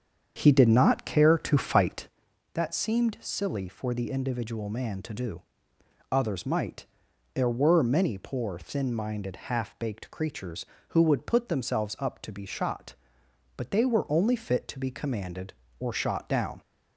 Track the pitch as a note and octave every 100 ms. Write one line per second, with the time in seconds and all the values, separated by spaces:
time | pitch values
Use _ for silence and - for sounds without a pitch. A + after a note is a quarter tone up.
0 | _ _ _ - D3+ C3+ A#2 A2+ E3 -
1 | - D3+ D3+ E3 - C#3+ - A2 F#2 -
2 | - _ _ _ _ - D#3+ - - A3+
3 | A#3 - - - G3+ A2 F#2 - B2+ A#2+
4 | A#2 C3+ C3 B2 A#2 A2+ G#2 A2+ B2 G2
5 | - G#2+ B2 E2 _ _ _ _ _ _
6 | _ C3+ A2+ F#2+ C3+ E3 G#2 - - _
7 | _ _ _ - B2 A#2+ D3 F3 A#2+ D3
8 | F#3 F#2+ - C3 A2+ E2+ - C#3 C3 A#2
9 | G#2+ G#2+ F#2+ F#2 - A#2+ G#2+ _ A2+ G#2
10 | - - D#3+ - F2+ E2 - - _ E3
11 | D#3+ C3+ - A#3+ A#3+ D3 - A#2 G#2+ -
12 | C3 - - G2 G2 - F3 - - -
13 | _ _ _ _ _ - B2 G3+ B3+ A3+
14 | - D#3 G#3+ B3 - - - C3+ C3 -
15 | C#3+ A#2 F#2 F2 F#2+ _ _ _ B2+ -
16 | A#2+ G2 - C3 G2+ G#2 _ _ _